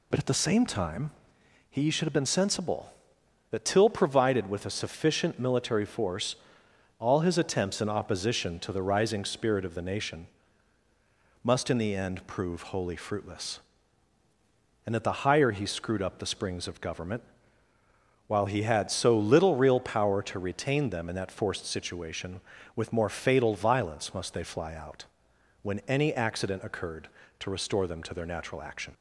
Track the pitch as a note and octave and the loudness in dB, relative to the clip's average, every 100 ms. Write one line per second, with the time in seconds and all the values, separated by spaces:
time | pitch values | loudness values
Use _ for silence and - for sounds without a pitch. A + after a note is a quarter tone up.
0 | _ D3 - C3+ D3+ A3 B3 - E2+ F2+ | _ -2 0 0 2 2 2 0 -2 -4
1 | D3+ - _ _ _ _ _ - D3+ D3+ | -8 -8 _ _ _ _ _ -2 0 0
2 | D#3 D3 C3+ - G3 - E3 - - - | 0 0 2 2 2 0 -2 -4 -6 -20
3 | _ _ _ _ _ A2 - F#3 A3 - | _ _ _ _ _ -6 4 6 6 6
4 | E3+ C3+ B2+ B2+ F#2+ G2+ G2+ - G#2 - | 4 6 6 4 0 -4 -4 -6 -6 0
5 | D#3+ - F3 - B2+ B2 - A2 G2+ - | 0 2 -2 0 0 0 2 0 0 -2
6 | G2+ F#2 - - - - _ _ _ _ | -2 -2 -6 -8 -18 -20 _ _ _ _
7 | A#2 D3 F3 E3+ E3 - G2 - G#2+ G#2+ | 4 4 4 2 0 0 0 0 -2 -2
8 | - G2 G#2+ - F#2 E2+ - F#2+ F#2+ G2+ | -2 -2 0 -2 -4 -6 -6 -4 0 2
9 | A2 G#2+ G2 - A2+ G2+ F#2 F2 F2 G2+ | 2 -2 -6 -2 0 0 -2 -6 -6 -4
10 | - E2 F2 _ _ _ _ _ _ _ | -6 -10 -16 _ _ _ _ _ _ _
11 | _ _ _ _ A#2+ B2+ - B2 G#2+ G2 | _ _ _ _ 2 2 2 0 2 0
12 | F#2+ F#2 - - F2+ E2+ - G2 F2+ E2 | -2 -4 -8 -4 -4 -6 -6 -4 -4 -6
13 | - G#2 F2+ E2 - - _ _ _ _ | -8 -8 -8 -12 -12 -12 _ _ _ _
14 | _ _ _ _ _ _ _ _ - A#2 | _ _ _ _ _ _ _ _ -4 0
15 | G#2+ - C#3 D3+ C3 G2+ G2+ - - G#2+ | 0 2 4 6 6 2 -4 -4 -2 -2
16 | F#2 - F#2+ - G2 F2+ F#2+ - F2+ E2 | -2 -4 -8 -4 -4 -4 -8 -8 -8 -6
17 | E2 A#2 - _ _ _ _ _ _ _ | -6 -6 -8 _ _ _ _ _ _ _
18 | _ _ _ G#2 G2+ G#2 A2 A2+ F#2+ - | _ _ _ 0 2 0 2 0 0 2
19 | B2+ A2+ G#2 D3 F#3+ C3+ C3+ B2+ B2+ A2+ | 4 4 8 8 8 6 4 4 2 0
20 | G#2 G2 G2 G2 F2+ - - C#3+ C#3 F2 | 2 2 -2 -6 -6 -4 -2 0 0 -4
21 | E2+ F2+ F#2 - G#2 F2 - G2+ - F2+ | -4 -6 -6 -2 -2 -2 -6 -6 -6 -8
22 | E2 - F2+ F#2 - - - - A2 A#2 | -8 -8 -10 -12 -18 -20 -10 -6 0 2
23 | G#2 - C3 C3 A#2 G2+ A2 C3 F2+ D2+ | 0 2 4 4 4 2 2 2 0 -6
24 | - G2 - - E2 - D#2+ D#2+ D2+ - | -8 -8 -8 -8 -8 -8 -8 -10 -14 -16
25 | - _ _ _ _ _ - G2+ - C3+ | -20 _ _ _ _ _ -4 -4 0 2
26 | D3+ C3 A2+ - G#2 F#2+ G2 - F2 D#2+ | 2 2 -2 -2 -4 -4 -6 -8 -8 -8
27 | - - - _ - F#2+ - G#2 F2+ E2 | -14 -20 -20 _ -6 -6 -2 0 0 -4
28 | E2 F2 E2+ E2+ - D#2+ C#2+ - - - | -8 -8 -6 -6 -8 -10 -12 -12 -12 -12